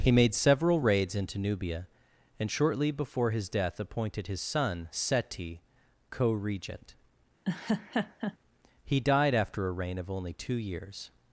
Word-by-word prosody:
He 130 - +6
made 120 -2 +7
several 160 +7 +5
raids 100 -5 +3
into 100 0 -3
Nubia, 95 -4 -3 0.5
and 110 -1 -1
shortly 150 -1 +2
before 125 -5 -1
his 105 -5 -2
death 95 -5 -1
appointed 105 -1 -5
his 95 -3 -4
son, 100 - -1
Seti, 85 +1 -1 0.5
co 120 -3 +2
regent. 105 -3 -5 1.9
He 140 -2 +2
died 140 +1 +5
after 105 -4 +1
a - - -2
reign 90 0 -4
of 90 +1 -7
only 90 -2 -5
two 125 +7 -4
years. 100 - -7
105 Hz, 140 wpm, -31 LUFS, 95-125 Hz, 1.9 s, made